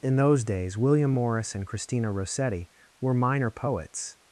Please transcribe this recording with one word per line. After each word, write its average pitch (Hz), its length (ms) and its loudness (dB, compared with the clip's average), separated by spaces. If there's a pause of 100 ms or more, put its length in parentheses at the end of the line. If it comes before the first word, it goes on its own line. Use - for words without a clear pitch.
In 131 120 2
those 139 280 4
days 95 360 -4
William 143 320 4
Morris 120 460 0
and 98 120 -6
Christina 113 460 -4
Rossetti 98 580 -4 (300)
were 131 140 0
minor 123 360 2
poets. - 680 -6 (140)